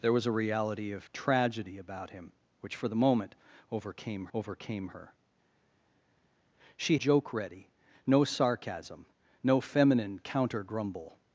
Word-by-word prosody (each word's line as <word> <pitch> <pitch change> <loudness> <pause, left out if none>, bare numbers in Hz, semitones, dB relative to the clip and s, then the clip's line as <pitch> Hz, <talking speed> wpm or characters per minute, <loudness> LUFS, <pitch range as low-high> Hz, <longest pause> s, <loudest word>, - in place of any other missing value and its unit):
There 115 0 +4
was 120 -1 +2
a 120 - +2
reality 110 -1 -1
of 100 -2 -11
tragedy 115 -8 0
about 95 0 -11
him - - -17 0.3
which - - -9
for - - -3
the 110 - -6
moment 115 -5 +3 0.4
overcame 100 -2 -7
overcame 105 -2 -6
her. - - -18 1.6
She 160 - +3
joke 145 0 +3
ready, 95 -4 -7 0.4
no 140 +2 +6
sarcasm, 125 -4 -2 0.4
no 130 0 +5
feminine 120 -9 +3
counter 120 -6 -2
grumble. 100 -5 -7
110 Hz, 125 wpm, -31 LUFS, 100-125 Hz, 1.6 s, no